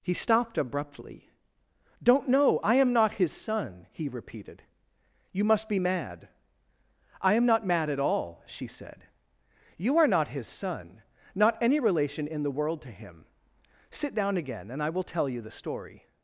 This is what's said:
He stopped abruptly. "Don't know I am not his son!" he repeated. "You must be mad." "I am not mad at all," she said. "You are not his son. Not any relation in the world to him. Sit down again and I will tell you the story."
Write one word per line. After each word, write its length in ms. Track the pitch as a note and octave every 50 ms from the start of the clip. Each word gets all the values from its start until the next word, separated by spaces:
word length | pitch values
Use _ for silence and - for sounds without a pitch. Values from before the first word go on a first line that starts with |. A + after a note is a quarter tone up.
He 140 | _ - F3
stopped 420 | - - - A3+ A#3 A#3+ - -
abruptly. 720 | E3 C#3 A#2+ B2 C#3+ D3+ D3 - - - A2+ A2 F#2 _ _ _ _ _ _ _ _ _ _ _ _ _ _ _ _
"Don't 260 | C#3+ A#3 B3 C#4 -
know 320 | C#4 B3 C#4 D4 C4 F3 -
I 140 | - F3 A#3+
am 180 | C4+ C4+ B3 A#3+
not 180 | A#3 A3 G3+
his 220 | - - F#3 D3+ -
son!" 520 | - - - G#3+ A3 D#3 G#2+ F2+ F2+ F2+ _
he 160 | _ - D#3+ C3+
repeated. 540 | A#2 A#2+ G2+ - - A2 F#2+ - E2+ - - _ _ _ _ _ _ _ _ _ _ _ _ _
"You 120 | - F#3 G#3
must 240 | G#3+ A3 G#3 - -
be 100 | G#3+ F#3+
mad." 520 | F3+ F3+ F#3 F3+ C3+ F#2+ F2 E2+ - - _ _ _ _ _ _ _ _ _ _ _ _ _ _ _ _ _ -
"I 140 | - F#3+ G#3
am 100 | A#3 A#3+
not 220 | A#3+ A3+ A3+ -
mad 240 | F#3 F3 E3 D#3 D3+
at 100 | C#3+ C3+
all," 420 | C#3 D3+ G3 F#3+ G#2+ E2+ F2 - -
she 200 | - - - B2+
said. 400 | A2+ - - F#2+ F#2 - - - _ _ _ _ _ _ _ _ _ _ _ _ _ _
"You 220 | - E3+ A#3 C#4+ E4
are 100 | D#4+ B3+
not 200 | G3 E3 D3 G#2+
his 200 | B2+ C#3+ A2+ -
son. 540 | - - - F#3+ D#3 G#2 F2 E2+ - - _ _ _ _ _ - _
Not 280 | F#3+ G#3+ A3+ A3+ -
any 180 | A#3+ A#3 C#4+ D4+
relation 460 | B3+ G#3+ F3 D#3+ D3 C#3 - - D3
in 160 | D3 D#3 D3+
the 80 | D3 C#3+
world 320 | C3 C#3 D3 D#3 E3 D#3
to 80 | - B2+
him. 360 | G#2 F2+ A2 F#2 E2+ D#2+ - _ _ _ _ _ _ _ _ _ _ _ _ _
Sit 240 | - - - C#4+ G3
down 220 | G#3 G3 G3+ G3
again 340 | F3+ D3+ - A#2 G2 F2+ G#2
and 120 | B2+ D3
I 80 | D3 D#3
will 140 | E3 F#3 F#3
tell 240 | - - E3+ D3 C#3
you 140 | B2 A#2+
the 80 | G#2+ G#2+
story." 560 | - - - D#3+ C#3 A2 F#2 F2+ G2 G#2+ _ _ _ _